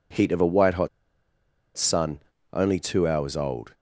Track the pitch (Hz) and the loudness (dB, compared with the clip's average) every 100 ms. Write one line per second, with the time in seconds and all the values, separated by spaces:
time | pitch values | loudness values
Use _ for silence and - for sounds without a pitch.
0 | _ - 95 87 87 92 95 90 87 _ | _ 0 0 2 2 4 2 2 -4 _
1 | _ _ _ _ _ _ _ - - 87 | _ _ _ _ _ _ _ -6 -2 0
2 | 78 73 _ _ _ - 98 92 - 98 | -2 -6 _ _ _ -2 0 0 -2 0
3 | 82 78 69 78 69 60 55 _ | 0 0 -4 -4 -6 -6 -12 _